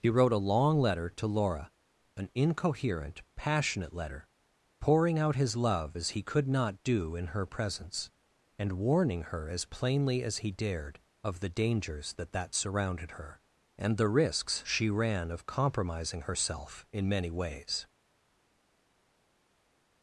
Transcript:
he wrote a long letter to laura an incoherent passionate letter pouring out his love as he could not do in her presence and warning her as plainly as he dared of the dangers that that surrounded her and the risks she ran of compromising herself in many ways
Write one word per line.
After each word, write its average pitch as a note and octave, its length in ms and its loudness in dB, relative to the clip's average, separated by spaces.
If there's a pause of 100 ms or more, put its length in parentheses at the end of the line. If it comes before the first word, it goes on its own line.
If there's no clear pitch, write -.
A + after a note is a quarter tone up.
he A#2 80 4
wrote A#2+ 240 6
a G2+ 140 2
long C#3 320 6
letter F2 320 2
to - 160 -4
laura G2+ 440 0 (460)
an G2 160 -6
incoherent B2+ 880 0 (140)
passionate D3 580 -2
letter D#2 340 -8 (520)
pouring D#3+ 400 4
out D3+ 160 2
his B2+ 200 2
love F#2+ 400 2
as F2 180 -4
he G#2 100 -2
could C#3+ 260 0
not B2 360 0
do E2+ 340 2
in F2+ 100 -2
her G2 180 -2
presence - 640 -6 (500)
and G2 140 0
warning G#2+ 500 2
her D#2 260 -6
as F2 160 -4
plainly B2+ 580 0
as A2+ 160 -4
he G#2+ 120 -2
dared F2+ 480 -4 (240)
of F#2+ 160 -4
the F#2+ 100 -2
dangers G#2 640 -2
that - 200 -8
that F2+ 200 -4
surrounded F#2 600 -2
her D#2+ 280 -14 (340)
and G#2+ 220 0
the G#2+ 120 4
risks - 560 2
she - 240 0
ran G2+ 420 0
of E2+ 140 -8
compromising F2+ 800 -2
herself - 680 -6
in G2 160 0
many F#2+ 220 0
ways E2+ 580 -4 (2250)